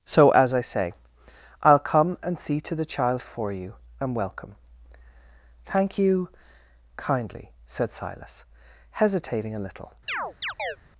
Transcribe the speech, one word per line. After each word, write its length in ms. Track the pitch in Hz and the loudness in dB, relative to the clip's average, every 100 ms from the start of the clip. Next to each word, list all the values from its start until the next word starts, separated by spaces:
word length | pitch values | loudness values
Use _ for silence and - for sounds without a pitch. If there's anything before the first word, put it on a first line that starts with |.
So, 260 | - - 143 | 2 6 8
as 220 | - 131 | 8 4
I 80 | 127 | 0
say, 320 | - 113 90 - _ _ - - - - | -2 -2 -4 -6 _ _ -20 -20 -20 0
I'll 160 | 151 143 | 4 6
come 380 | - 156 165 180 | 6 2 2 -2
and 160 | 175 175 | -6 -6
see 220 | - 151 | -4 -4
to 140 | - | -4
the 100 | 160 | -6
child 380 | 156 - 123 127 | -4 -2 0 -2
for 300 | - - 104 | -6 -6 -6
you, 220 | 98 92 - - - | -6 -10 -14 -20 -8
and 160 | 135 120 | -4 -2
welcome." 400 | 95 - - 101 - - - - - - - - - - - | -4 -6 -16 -20 -20 -20 -20 -20 -20 -20 -20 -20 -20 -20 -2
"Thank 340 | 196 196 - | 0 0 2
you... 320 | 196 185 180 - - - _ _ _ - | 4 4 0 -12 -20 -20 _ _ _ -10
kindly," 560 | - 131 107 - - - - | -2 -2 -2 -12 -18 -20 -10
said 260 | - 117 | -4 -2
Silas, 520 | - 95 - - - - - - - - | -4 -8 -10 -10 -10 -10 -20 -20 -20 -18
hesitating 640 | - 214 190 - 113 110 110 | 0 2 2 -2 -4 -4 -6
a 40 | |
little. 360 | 98 - - - - 1077 - - - - 762 - - | -8 -10 -18 -16 -10 -8 -8 -10 -12 -8 -10 -10 -18